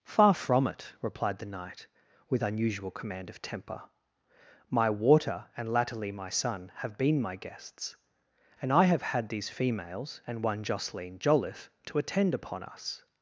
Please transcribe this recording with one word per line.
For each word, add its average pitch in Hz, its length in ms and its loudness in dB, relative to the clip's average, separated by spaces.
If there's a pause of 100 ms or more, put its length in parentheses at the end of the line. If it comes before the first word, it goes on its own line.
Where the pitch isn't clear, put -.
"Far 208 300 6
from 131 340 4
it," - 340 -8
replied 101 380 -4
the - 60 -8
knight, 92 420 -10 (420)
with 123 120 2
unusual 104 500 0
command 95 380 -8
of - 120 -16
temper, - 420 -10 (880)
"my 113 200 4
water, 107 560 4 (120)
and 113 140 -4
latterly 117 400 0
my 95 180 -8
son, 95 480 -4
have 110 220 -8
been 147 220 2
my 95 160 -4
guests; - 600 -14 (680)
and 131 100 -2
I 160 140 8
have 175 160 4
had 117 280 -2
these 107 200 -4
females, 107 760 -4
and 113 160 -4
one 107 200 -2
Joceline 95 560 -6
Joliffe, 123 500 2 (160)
to - 120 -4
attend 185 360 0
upon 101 300 -6
us." - 400 -12 (180)